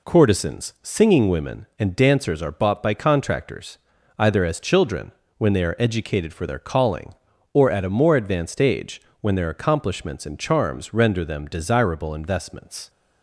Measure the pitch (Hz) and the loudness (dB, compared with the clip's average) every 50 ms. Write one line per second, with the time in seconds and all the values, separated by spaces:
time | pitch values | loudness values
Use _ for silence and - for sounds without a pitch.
0 | _ - - 170 151 110 98 - - 76 58 - - - _ _ _ - - - | _ 4 6 6 8 8 6 0 0 -6 -8 -8 -12 -14 _ _ _ -12 2 2
1 | 214 226 190 143 110 95 90 80 73 65 57 - 107 _ _ _ 110 95 90 - | 4 6 6 6 4 4 2 0 -2 -6 -10 -12 -16 _ _ _ -2 -2 2 2
2 | 127 135 143 135 - - 80 78 82 73 76 _ 110 104 101 - - 107 107 - | 4 4 4 2 0 -4 -6 -4 -6 -8 -4 _ 0 0 0 0 -2 -4 -4 0
3 | - 151 147 143 - - 92 - - - - - - - - _ _ _ _ _ | 0 2 2 2 0 -2 -4 -6 -6 -12 -16 -16 -16 -18 -20 _ _ _ _ _
4 | _ _ _ - 107 107 101 101 90 82 82 - - - - 185 180 110 87 69 | _ _ _ 0 0 2 4 2 0 0 -2 -6 -2 2 2 2 2 2 -2 -8
5 | 50 - _ _ _ _ _ _ 113 104 101 92 87 85 - - 120 117 110 113 | -8 -12 _ _ _ _ _ _ 2 2 2 2 2 0 0 0 -2 0 0 -4
6 | - - - 101 82 78 - - 90 76 69 67 _ - - 131 131 113 85 - | -4 -2 -2 -2 -2 -4 -8 -8 -8 -8 -8 -10 _ -4 0 0 2 2 0 -4
7 | 50 - - _ _ _ _ _ _ _ _ 143 135 117 90 101 92 92 98 117 | -10 -14 -20 _ _ _ _ _ _ _ _ 4 4 4 2 0 -2 -2 0 2
8 | 147 170 160 131 104 95 98 87 82 - - - 139 131 90 52 - - - - | 2 4 4 2 0 -2 -4 -4 -4 -6 -2 0 0 0 0 -2 -6 -12 -16 -18
9 | _ _ _ _ - 107 98 95 87 80 80 - - 156 151 147 - 101 87 - | _ _ _ _ -2 0 0 0 0 -2 -4 -4 -2 -2 -2 0 -2 -6 -6 -6
10 | - 85 69 - - 73 78 - - - 160 156 113 78 64 64 - - - 110 | -8 -10 -10 -10 -10 -12 -10 -10 -4 -2 0 0 0 -2 -6 -8 -12 -4 0 2
11 | 117 110 98 90 82 76 78 73 73 71 - 85 78 - 117 123 120 90 80 76 | 2 2 2 0 -2 -4 -6 -8 -8 -8 -8 -8 -2 0 0 2 2 0 -2 -4
12 | 80 78 76 78 78 85 95 85 - - - - - - - - - _ _ _ | -6 -6 -6 -8 -4 -4 -4 -4 -4 -10 -16 -18 -18 -16 -16 -16 -16 _ _ _
13 | _ _ _ _ | _ _ _ _